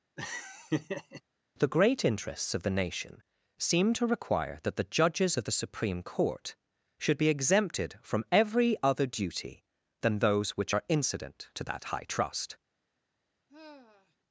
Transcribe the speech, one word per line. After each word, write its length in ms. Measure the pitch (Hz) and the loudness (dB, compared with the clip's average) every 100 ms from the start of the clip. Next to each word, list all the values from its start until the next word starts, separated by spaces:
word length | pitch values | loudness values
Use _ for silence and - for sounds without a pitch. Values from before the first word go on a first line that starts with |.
| _ - 906 988 - 784 - - - 190 - - _ _ _ _ | _ -12 -10 -10 -12 -18 -2 -2 -2 -12 -12 -20 _ _ _ _
The 80 | 143 | 2
great 380 | 156 208 262 | 4 4 4
interests 480 | 143 104 - 71 - | 0 0 -4 -8 -4
of 80 | 92 | -2
the 80 | 98 | 0
nation 540 | 95 90 - - - _ _ _ _ | 0 -2 -4 -12 -16 _ _ _ _
seem 380 | - 170 208 | 0 2 2
to 100 | 233 | 2
require 540 | 233 233 - 90 71 73 | 0 -2 0 0 0 -4
that 140 | 107 | -4
the 80 | - | -2
judges 560 | 101 - 165 - 185 127 | -2 2 2 2 0 0
of 60 | |
the 120 | 107 - | -2 -4
Supreme 460 | 110 - 107 87 | -6 -2 -2 -2
Court 520 | - - 131 65 - - _ _ _ _ | -4 -2 0 -2 -12 -16 _ _ _ _
should 180 | - 147 | -2 2
be 120 | 156 | 2
exempted 680 | 147 135 196 202 - 85 - | 2 4 4 4 -2 -4 -6
from 220 | - 107 - | -2 -2 4
every 460 | 185 214 226 240 226 | 4 4 2 2 4
other 240 | 139 135 135 | 2 2 -2
duty 560 | - 92 - 64 - _ _ _ _ | 0 -4 -4 -12 -16 _ _ _ _
than 180 | 117 107 | 0 2
those 320 | 110 104 104 | 4 4 0
which 240 | - 98 | -4 0
are 100 | 101 - | -2 0
incident 640 | 156 131 82 69 - - | 0 0 -4 -8 -14 -16
to 80 | - | -10
that 220 | - - | -8 -8
high 200 | - - - | -6 -8 -4
trust. 480 | - 80 - - - _ _ _ _ _ _ _ _ _ 285 311 285 233 202 190 _ _ | -2 -2 -4 -10 -14 _ _ _ _ _ _ _ _ _ -20 -20 -20 -20 _ _ _ _